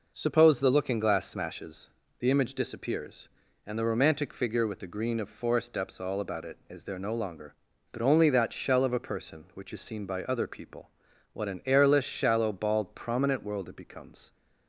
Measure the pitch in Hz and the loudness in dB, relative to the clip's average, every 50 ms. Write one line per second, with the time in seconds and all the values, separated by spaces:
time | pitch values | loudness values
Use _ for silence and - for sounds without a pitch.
0 | _ _ _ - - 151 - 160 160 160 143 127 135 131 127 - - - 120 110 | _ _ _ -4 -4 2 6 8 10 10 8 8 4 4 4 4 2 2 -2 2
1 | 104 110 101 95 - - - 98 85 82 - - 92 82 78 - - _ _ _ | 4 4 2 2 0 -4 -6 -6 -6 -6 -6 -10 -12 -12 -14 -16 -20 _ _ _
2 | _ _ _ _ 120 123 135 143 131 - - - 123 - - - - 120 110 85 | _ _ _ _ 0 2 2 2 2 0 -2 -4 -4 -4 -6 -10 -6 -6 -4 -4
3 | 73 - - - - _ _ _ _ _ _ _ _ 104 107 113 113 117 113 117 | -6 -10 -14 -20 -20 _ _ _ _ _ _ _ _ -8 -4 -2 -2 0 2 2
4 | 135 151 151 - 147 - - - 127 113 107 120 117 107 98 - 101 87 98 104 | 2 2 2 0 -4 -8 -4 -4 -4 -2 0 0 0 0 -2 -6 -10 -10 -6 -4
5 | 113 120 117 113 104 - - - - 120 120 117 - - - 101 95 - - - | -4 -2 -2 -4 -4 -6 -8 -6 -2 0 0 0 -2 -4 -6 -6 -6 -6 -8 -8
6 | 92 92 98 101 101 87 87 82 80 85 78 _ _ _ 90 87 - - 95 90 | -6 -4 -4 -4 -4 -4 -6 -8 -8 -10 -14 _ _ _ -16 -12 -8 -8 -8 -6
7 | 95 104 113 117 107 90 82 80 76 73 _ _ _ _ _ _ _ _ - - | -4 -4 -4 -4 -4 -6 -8 -12 -16 -18 _ _ _ _ _ _ _ _ -8 0
8 | 113 131 151 160 165 151 127 123 117 - - - - - 131 127 135 127 123 117 | 2 4 6 6 6 6 6 4 2 2 -2 -6 0 2 2 2 4 2 0 -2
9 | - - 107 92 - - 82 80 82 - _ - 98 - - 101 - - 110 107 | -4 -4 -8 -8 -6 -10 -14 -14 -16 -14 _ -14 -12 -10 -10 -12 -10 -8 -8 -8
10 | 101 92 95 92 90 - 131 117 104 - - - 90 _ - 80 - _ _ _ | -6 -4 -4 -4 -2 -4 -2 -2 -2 -4 -6 -14 -14 _ -14 -18 -18 _ _ _
11 | _ _ _ _ _ _ _ - 107 101 92 90 _ 131 135 139 143 139 143 143 | _ _ _ _ _ _ _ -6 -4 -4 -4 -6 _ 2 4 6 6 6 6 4
12 | 131 - - - - 120 113 113 113 110 101 90 - 107 107 107 104 - - - | 2 -2 -4 0 2 2 4 4 2 0 0 0 0 2 2 2 0 -2 -10 -12
13 | - - 117 127 135 139 135 - - 104 104 101 87 - - - 82 _ - - | -6 -2 0 0 2 0 0 -2 -4 -6 -6 -6 -6 -8 -12 -14 -16 _ -14 -16
14 | 69 64 - - - - _ _ _ _ _ _ _ | -16 -16 -20 -20 -20 -20 _ _ _ _ _ _ _